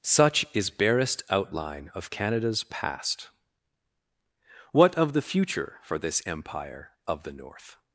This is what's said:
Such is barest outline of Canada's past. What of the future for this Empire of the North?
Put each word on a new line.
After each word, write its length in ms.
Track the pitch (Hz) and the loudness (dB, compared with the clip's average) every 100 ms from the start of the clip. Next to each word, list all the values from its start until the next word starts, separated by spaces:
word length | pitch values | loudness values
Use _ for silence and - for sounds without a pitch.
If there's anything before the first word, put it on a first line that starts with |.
Such 420 | - - 151 - - | 2 4 6 4 -2
is 180 | 107 95 | -2 -2
barest 500 | - 104 123 131 - - | 0 2 2 0 -4 0
outline 600 | 98 95 80 78 73 76 | 0 0 -4 -4 -6 -10
of 160 | - - | -12 -12
Canada's 540 | - 104 113 113 107 | -4 -2 0 0 -4
past. 680 | - - - 69 - - - _ _ _ _ _ _ _ _ _ _ _ _ - - | -6 -6 -4 -4 -6 -6 -10 _ _ _ _ _ _ _ _ _ _ _ _ -20 0
What 240 | 143 180 - | 6 6 6
of 160 | 156 | 2
the 100 | 143 | 2
future 560 | - 190 190 - 71 - | 0 0 2 -2 -6 -12
for 160 | - 80 | -6 -2
this 240 | 80 - - | -2 -4 -4
Empire 640 | 80 - 78 71 65 76 _ - | -6 -6 -10 -8 -12 -16 _ -6
of 160 | 78 | -4
the 100 | 76 | -6
North? 440 | 69 67 - - - _ | -12 -16 -18 -20 -20 _